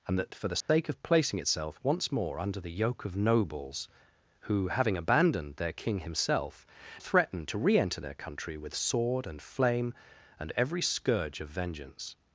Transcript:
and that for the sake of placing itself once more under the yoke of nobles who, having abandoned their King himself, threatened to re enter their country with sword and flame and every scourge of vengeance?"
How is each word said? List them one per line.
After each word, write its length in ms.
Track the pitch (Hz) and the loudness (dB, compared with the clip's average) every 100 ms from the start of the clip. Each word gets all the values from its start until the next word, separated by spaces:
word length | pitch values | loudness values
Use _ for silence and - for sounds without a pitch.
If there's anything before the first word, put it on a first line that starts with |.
| - | 0
and 100 | 92 | 0
that 180 | 92 | 0
for 120 | - 95 | -4 -4
the 80 | |
sake 340 | - - 156 156 | -2 2 2 2
of 120 | - | -6
placing 360 | - 165 151 95 | 4 4 4 -2
itself 400 | 73 - 78 - | 0 0 -2 -2
once 280 | 131 170 - | 0 0 0
more 280 | 131 85 71 | 0 0 0
under 200 | 95 98 | -2 -4
the 120 | 85 | -6
yoke 340 | 85 113 - | 0 0 0
of 100 | 98 | -4
nobles 720 | 92 107 117 92 76 67 - - - _ _ _ _ | 2 4 4 4 -4 -6 -8 -10 -16 _ _ _ _
who, 240 | - 104 92 | -2 0 0
having 280 | 123 123 92 | 0 -2 -2
abandoned 580 | 85 127 175 98 73 | 2 4 4 2 -6
their 160 | 73 85 | -4 -6
King 280 | - - 98 | -4 -4 -4
himself, 680 | 85 82 - 135 73 - - - - - | -4 -4 0 0 -2 -12 -20 -20 -18 -16
threatened 500 | - 185 - 90 76 | 2 2 2 -4 -4
to 120 | 104 | 0
re 200 | 147 220 | 4 4
enter 220 | 95 - | 2 -2
their 140 | 69 | -8
country 420 | 71 - 71 - 76 | -8 -10 -8 -6 -6
with 180 | 76 | -6
sword 520 | - - 120 117 127 104 | -4 0 2 2 0 -4
and 140 | 76 | -10
flame 520 | - - 123 120 120 - - - - - | -10 2 4 4 -2 -6 -20 -20 -20 -10
and 140 | 80 - | -4 0
every 240 | 131 175 | 0 0
scourge 600 | - - - 110 78 - | -2 0 2 2 2 -4
of 80 | 76 | -6
vengeance?" 680 | 82 90 76 67 - - - _ | -2 -2 -4 -10 -12 -12 -14 _